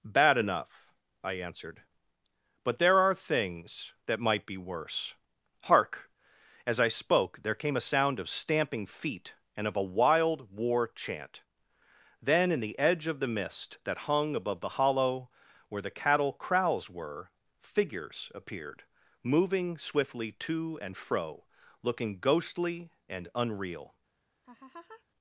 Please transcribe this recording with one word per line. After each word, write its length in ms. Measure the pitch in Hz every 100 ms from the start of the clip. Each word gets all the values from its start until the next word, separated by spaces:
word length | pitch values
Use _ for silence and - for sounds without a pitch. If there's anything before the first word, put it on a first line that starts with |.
"Bad 360 | 107 117 151 131
enough," 520 | 104 85 69 - - _ _ _
I 100 | 95
answered, 500 | 95 87 85 82 - _ _ _ _ _ _ _ _
"but 160 | 131 123
there 180 | 175 190
are 160 | 190
things 800 | 180 - 143 98 85 85 - - _ -
that 120 | 110
might 280 | 117 107 -
be 100 | 95
worse. 560 | 90 85 76 - - - _ _ _ _
Hark!" 460 | - 156 110 - - _ _ _ - -
As 140 | - 117
I 80 | 117
spoke 520 | - - 156 95 -
there 120 | 110
came 200 | 107 147
a 140 | 143 -
sound 320 | 139 139 120
of 80 | 85
stamping 580 | - - 156 151 123 98
feet 480 | - 160 180 - - _ -
and 100 | 107
of 80 |
a 80 | 98
wild 680 | 95 95 127 160 165 156 110
war 340 | 98 120 120 120
chant. 560 | - - 82 69 - _ _ _ _ _ _ _ _
Then 260 | 123 165 180
in 120 | 151
the 180 | 107 117
edge 280 | 147 180 156
of 120 | 143
the 80 | 131
mist 520 | 110 87 - - -
that 240 | - 92 -
hung 300 | 147 151 127
above 240 | 101 90
the 180 | 95 -
hollow 520 | 139 135 131 131 127 _ _ - _
where 140 | 101
the 100 | 95
cattle 400 | - 147 143 143
kraals 560 | - - 185 180 117 -
were, 420 | 87 78 73 - _ _ _
figures 720 | - - 104 92 73 - -
appeared, 520 | - - 98 73 - - _ _ _
moving 560 | 120 151 185 190 180 165
swiftly 540 | - 147 135 120 113
to 480 | - - 160 165 160
and 160 | 95 92
fro, 480 | - 110 80 73 _ _ - _
looking 380 | 120 117 113 95
ghostly 720 | 127 160 - - 175 170 170 _ _
and 180 | 92 87
unreal. 600 | 123 120 101 95 80 - _ _ _ _ _ - 233 262 - 339 453 _ _